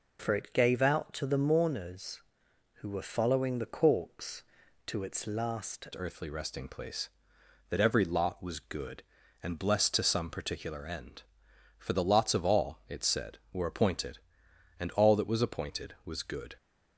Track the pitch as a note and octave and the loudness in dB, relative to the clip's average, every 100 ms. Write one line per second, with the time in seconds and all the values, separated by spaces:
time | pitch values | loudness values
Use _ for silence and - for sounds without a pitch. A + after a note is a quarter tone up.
0 | _ - - G#2 - - B2 B2 C3+ D3+ | _ -6 0 0 0 4 4 6 4 2
1 | - - C3+ C#3 C#3+ D#3+ E3+ B2 F2 F#2 | -2 -8 0 2 4 4 4 -2 -6 -10
2 | - - _ _ _ _ _ - G#2 G2 | -12 -16 _ _ _ _ _ -10 -6 -6
3 | - - A2+ C3 C3 B2+ A2+ - D#3+ G#2 | -4 0 2 2 0 -2 -4 4 6 6
4 | - - - - _ _ _ _ - A2 | -2 -12 -12 -12 _ _ _ _ -6 -4
5 | F#2+ - - G#2+ A#2 A2+ - - - - | -4 -6 -4 -2 -2 -4 -8 -12 -12 -8
6 | F2+ - D#2+ D2+ D#2 - C2+ - - - | -8 -6 -8 -6 -6 -8 -10 -10 -8 -8
7 | - _ _ _ _ _ _ F2+ A2 A#2 | -10 _ _ _ _ _ _ 2 4 4
8 | F2 E2+ F2 - F2 D#2+ _ D#2 C2 B1 | 4 2 0 -2 -8 -8 _ -8 -8 -10
9 | _ _ _ _ F2+ D#2+ F#2+ G#2+ - - | _ _ _ _ -8 -2 0 2 2 0
10 | - F2+ E2 - - E2 E2 D2+ D2+ E2+ | 0 0 -4 -8 -6 -6 -6 -8 -8 -8
11 | B1 - - _ _ _ _ _ - F#2 | -10 -20 -20 _ _ _ _ _ -2 0
12 | F2+ G#2 - G2+ F2 G#2 C#2+ C#2 - - | 4 4 4 0 4 2 2 -8 -12 -4
13 | - - A1+ - _ F#2 E2+ - G#2 E2+ | -2 -2 -6 -14 _ -4 -4 2 0 2
14 | B1+ - _ _ _ _ _ _ F2 - | -8 -12 _ _ _ _ _ _ -4 4
15 | G#2+ G#2 - A2 A#2+ - D2 - B1+ - | 6 6 2 0 0 -2 -6 -8 -12 -12
16 | - D#2+ - D2 A#1 - _ _ _ | -10 -10 -8 -10 -10 -18 _ _ _